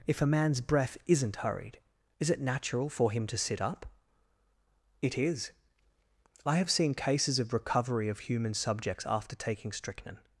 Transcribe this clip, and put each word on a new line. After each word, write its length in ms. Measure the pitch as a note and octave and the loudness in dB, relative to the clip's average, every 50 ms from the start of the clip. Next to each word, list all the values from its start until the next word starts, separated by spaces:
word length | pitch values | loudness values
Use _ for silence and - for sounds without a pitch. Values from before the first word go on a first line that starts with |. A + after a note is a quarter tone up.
| - | 0
If 140 | - D3 - | 0 2 2
a 40 | D3+ | 4
man's 360 | C#3 D3+ D3+ D#3 D#3 C#3+ B2+ | 4 4 4 4 4 2 0
breath 360 | B2 - D3+ C#3+ C3 A2+ - - _ | 2 2 2 2 2 0 -4 -10 _
isn't 320 | - E3+ C#3+ C3+ G#2+ G2+ | 4 4 4 4 -2 -2
hurried, 420 | - - - G2+ F#2 - G2 - - _ _ _ _ _ _ _ _ | -2 -4 -4 -4 -4 -8 -12 -16 -18 _ _ _ _ _ _ _ _
is 100 | D3+ D#3 | 0 0
it 100 | F3 - | 0 0
natural 500 | C#3 C3 B2 C#3 - - - B2 C3+ D3 | 0 -2 -2 -2 -4 -2 -2 -2 -2 -2
for 220 | - - B2 A2 | 2 2 2 2
him 160 | G2+ A#2 A2 | 4 0 -2
to 100 | G#2+ - | -2 -2
sit 240 | G#2 - - A2 - | -4 -2 -2 -2 -2
up? 240 | G2 A#2 F#3+ - - - - _ _ _ _ _ _ _ _ _ _ _ _ _ _ _ _ _ _ _ _ _ | -2 -4 -4 -6 -12 -16 -16 _ _ _ _ _ _ _ _ _ _ _ _ _ _ _ _ _ _ _ _ _
It 160 | - C3 - | -4 -2 -2
is. 340 | - C3 E3+ E3 A#2 - - - _ _ _ _ _ _ _ _ _ _ _ _ _ _ _ _ - - | 0 -2 -2 -2 -4 -8 -10 -14 _ _ _ _ _ _ _ _ _ _ _ _ _ _ _ _ -6 -2
I 120 | D3 D3+ | 2 2
have 140 | F3 F#3+ E3+ | 2 2 2
seen 220 | - - E3 D3 C3+ | 2 4 4 2 2
cases 440 | - - C#3 C#3 C#3+ - C#3+ C3+ | 0 0 0 2 2 2 2 2
of 160 | B2+ A#2+ A2 A#2+ | 0 0 0 0
recovery 560 | A2+ - - - B2 A#2+ B2+ B2 A2+ G#2+ G#2+ | -2 -2 2 0 0 2 2 0 0 0 -2
of 120 | G#2 - | -4 -4
human 320 | - - A#2+ A#2 A2+ A2 G#2+ | -4 -2 -2 0 0 -2 -2
subjects 520 | - - A#2 G#2+ A2 G#2+ G2+ F#2 - - | -2 -2 -2 -2 -2 -2 -4 -4 -4 -2
after 300 | - G#2+ G#2+ - - - | -2 -2 -2 -2 -6 -12
taking 360 | - - A#2 A2 - - A2 | -6 -4 -4 -4 -4 -6 -8
strychnine. 480 | - - - - G2 - - - G2+ - _ _ _ _ | -8 -8 -10 -10 -12 -10 -14 -14 -16 -16 _ _ _ _